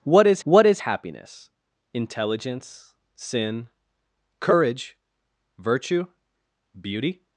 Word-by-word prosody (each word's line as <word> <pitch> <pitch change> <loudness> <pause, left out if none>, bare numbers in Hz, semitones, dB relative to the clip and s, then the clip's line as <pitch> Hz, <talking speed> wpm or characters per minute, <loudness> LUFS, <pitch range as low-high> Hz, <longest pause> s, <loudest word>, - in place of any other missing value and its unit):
What 190 +9 +7
is 200 -2 +4
what 200 +8 +7
is 205 -3 +5
happiness? - - -8 0.5
Intelligence? 115 +2 -7 0.2
Sin? 115 0 -6 0.7
Courage? 130 -7 +1 0.6
Virtue? 135 +10 -2 0.7
Beauty? 110 - -6
130 Hz, 80 wpm, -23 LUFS, 115-180 Hz, 0.7 s, What